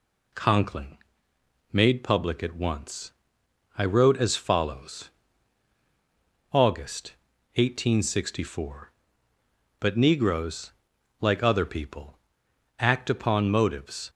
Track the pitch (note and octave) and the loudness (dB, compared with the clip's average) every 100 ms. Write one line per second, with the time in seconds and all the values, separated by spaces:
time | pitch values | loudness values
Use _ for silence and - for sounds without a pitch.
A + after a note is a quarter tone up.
0 | _ _ _ - - G#2 G2 - C#2 - | _ _ _ -4 2 2 2 -6 -12 -18
1 | _ _ _ _ _ _ _ G2+ A2+ B2 | _ _ _ _ _ _ _ 2 4 2
2 | - G2+ E2+ D#2 E2+ E2+ F2 D2+ C#2+ - | 0 0 0 -6 -8 -4 -4 -4 -10 -16
3 | - _ _ _ _ _ _ - G2 G#2+ | -16 _ _ _ _ _ _ -4 0 4
4 | C3 B2+ A2+ - - F2+ D2+ C2+ - - | 4 4 -2 -4 0 0 0 -8 -16 -18
5 | - _ _ _ _ _ _ _ _ _ | -20 _ _ _ _ _ _ _ _ _
6 | _ _ _ _ _ C#3+ A#2+ F2+ D#2 - | _ _ _ _ _ 4 4 2 -10 -14
7 | - _ _ _ _ - B2 B2 B2 A2+ | -16 _ _ _ _ 0 0 0 0 0
8 | F#2+ G#2 - - E2+ - D2 C#2+ - _ | 0 -4 -4 -10 -8 -8 -8 -10 -20 _
9 | _ _ _ _ _ _ _ _ G#2 G#2 | _ _ _ _ _ _ _ _ -2 2
10 | C#3 D#3+ G#2+ E2 E2 - - _ _ _ | 2 4 2 0 -4 -10 -16 _ _ _
11 | _ _ A2 G2+ A#2 G2+ E2 D#2+ D2 D2 | _ _ 0 2 2 2 -2 -6 -10 -14
12 | C#2+ _ _ _ _ _ _ - A#2 B2+ | -16 _ _ _ _ _ _ -2 0 0
13 | - B2 A#2+ G#2 G2+ G#2+ G#2+ C#2+ - - | -2 -2 0 2 2 2 2 -2 -12 -14
14 | - | -14